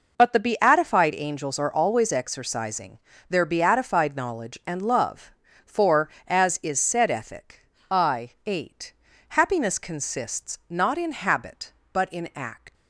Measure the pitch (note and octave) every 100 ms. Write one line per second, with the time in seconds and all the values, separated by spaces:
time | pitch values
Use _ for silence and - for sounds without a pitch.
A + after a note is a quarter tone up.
0 | _ - A#3+ A3+ A#3 G#3+ A#3 D#4 E4 G3+
1 | D#3+ - D3 D3 C#3+ C3+ D3 D#3 F3+ A#3+
2 | A3+ C3 - - B2 A#2+ A2 A2 G2 G#2+
3 | _ - _ F3+ D#3+ E3+ E3+ A#3 B3+ F3+
4 | D3+ C#3 B2 A#2 A#2 - - F3+ G#3 A#3+
5 | A2 - - _ _ _ _ - G3 D3+
6 | D#3 - - F3+ F#3 - - C#3+ - A#3+
7 | A3 A2+ - - _ - _ _ _ F#3+
8 | D#3+ B2 A#2+ _ - F#3 A2+ _ - _
9 | _ _ _ - E4+ F#4 A3+ - - D#3
10 | - - A#2 - - - _ F3 G3 D4+
11 | E4+ C4+ F#3+ C#3+ G#2 - - _ _ F#3
12 | F#3 F3 E3+ C#3+ A#2+ A2 - _